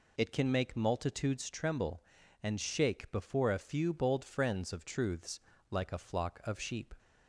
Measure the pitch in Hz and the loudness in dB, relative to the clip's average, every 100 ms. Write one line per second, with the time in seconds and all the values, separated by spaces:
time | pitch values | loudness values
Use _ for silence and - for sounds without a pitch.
0 | _ - 113 - 135 127 127 - 110 120 | _ -2 0 2 4 4 2 2 2 2
1 | - - 139 135 - - 156 151 82 85 | 0 0 0 0 -4 -4 -2 0 -2 -4
2 | _ - - _ 107 104 - - 135 - | _ -20 -20 _ -2 -2 -2 2 2 2
3 | - 107 - 135 120 95 - 143 165 160 | -4 -6 -2 2 2 2 -2 0 0 2
4 | 127 135 - - 127 95 90 87 - - | 2 2 -2 0 0 0 -2 -8 -6 0
5 | 113 85 - - - - _ 95 92 87 | 0 0 -6 -12 -14 -20 _ -4 -4 -6
6 | - 92 87 - - 104 - 117 - - | -4 -2 -2 -4 -8 -6 -6 -6 -8 -16
7 | _ _ | _ _